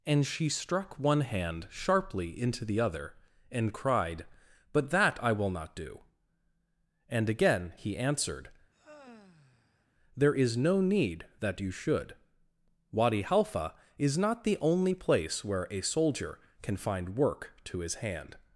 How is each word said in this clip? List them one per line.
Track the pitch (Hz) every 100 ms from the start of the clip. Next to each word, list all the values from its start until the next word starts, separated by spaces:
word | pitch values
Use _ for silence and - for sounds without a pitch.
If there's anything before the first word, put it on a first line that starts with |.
And | - 147
she | 135 - 156
struck | - - 180 190 -
one | 139 147
hand | 127 95 85 82 -
sharply | - - 190 190 92 85 -
into | 123 117
the | 107 104
other | 113 80 73 - _ _ _
and | 123 110
cried, | - 135 120 85 85 - - _ - _
"But | 151 143
that | 175 196 -
I | 120
will | 104 101
not | 90 78
do." | - 73 - - _ _ _ _ _ _ _ _ _ _
And | 117 107
again | 110 190 107 87 -
he | 110 92
answered: | 127 147 - 71 64 - _ _ - 302 262 226 196 160 139 127 _ _ _ _ _
"There | - 143
is | 139 127 113
no | 151 196
need | 190 202 113 82 - _
that | 104 90
you | 95
should. | - - 117 69 - _ _ _ _ _ _ _
Wadi | 104 117 107
Halfa | 98 190 214 87 78 - _ -
is | 143 151
not | 208 233
the | 226 202
only | 156 175 185
place | 185 - 127 80 -
where | 104 98 90
a | 98
soldier | - 156 160 131 80 - _ _
can | - 101
find | 113 95 90 101
work | 135 - - -
to | - 90
his | 85
hand." | - 110 82 65 - -